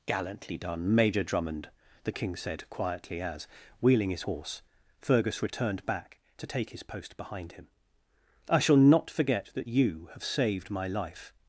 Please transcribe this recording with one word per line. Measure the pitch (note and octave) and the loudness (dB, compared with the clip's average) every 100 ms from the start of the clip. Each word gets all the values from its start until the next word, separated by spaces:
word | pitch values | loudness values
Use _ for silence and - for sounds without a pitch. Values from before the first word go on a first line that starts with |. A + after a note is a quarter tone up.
"Gallantly | - G2+ F#2 G#2+ - E2 | -2 -4 -4 -8 -8 -6
done, | F2+ E2+ F2+ | -6 -4 2
Major | A2+ A2 G2 | 4 4 2
Drummond," | F2 F#2 E2 D#2 D2+ _ _ - | 0 0 -2 -6 -10 _ _ -8
the | - | -8
king | - G2+ | -4 -6
said | F2 - D#2 - | -4 -6 -8 -10
quietly | - F#2+ F2 - E2+ | -4 -4 -4 -8 -6
as, | F2 D2+ - - - - | -6 -8 -14 -20 -20 0
wheeling | B2 B2 G2 | 4 4 2
his | F2 | -2
horse, | - D#2 - - _ _ _ _ | -4 -6 -8 -14 _ _ _ _
Fergus | - B2 G#2+ - | 2 2 2 -2
returned | G#2 - A#2 G2 | -6 -2 -4 -2
back | - F#2+ - - _ - | -4 -6 -8 -20 _ -16
to | - | -8
take | C3+ G#2+ | -6 -6
his | - | -10
post | - G2+ - - | -12 -12 -12 -14
behind | - G2+ E2+ | -10 -10 -10
him. | - - _ _ _ _ _ _ _ - | -14 -20 _ _ _ _ _ _ _ 0
"I | D#3+ | 0
shall | - C#3 | 6 8
not | C#3 D#3 - | 10 8 4
forget | - C#3 G#2+ - | -4 0 -2 -4
that | - A#2 | -10 -2
you | B2 A#2+ D#2+ E2+ | 2 2 0 -12
have | - | -12
saved | - - A#2 F#2+ - | -6 0 0 -2 -4
my | G2 F#2 | -4 -2
life." | G2+ E2 - - _ | -4 -6 -10 -20 _